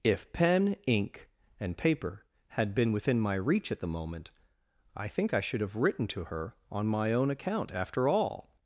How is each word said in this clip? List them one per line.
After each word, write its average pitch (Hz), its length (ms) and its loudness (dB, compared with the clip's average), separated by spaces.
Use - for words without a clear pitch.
If 104 300 2
pen, 185 440 4
ink, - 420 0
and 92 180 -2
paper 101 480 -2
had 104 240 -2
been 117 180 4
within 117 280 2
my 104 160 2
reach 139 360 0
at - 80 -4
the 95 80 -4
moment, 82 440 -6
I 104 120 -6
think 208 260 -2
I 104 80 2
should 104 200 -2
have 101 140 -2
written 120 320 0
to 87 180 -6
her 82 300 -8
on 104 160 -2
my 110 260 2
own 131 160 2
account, 139 420 -4
after 95 360 -2
all! 170 440 -2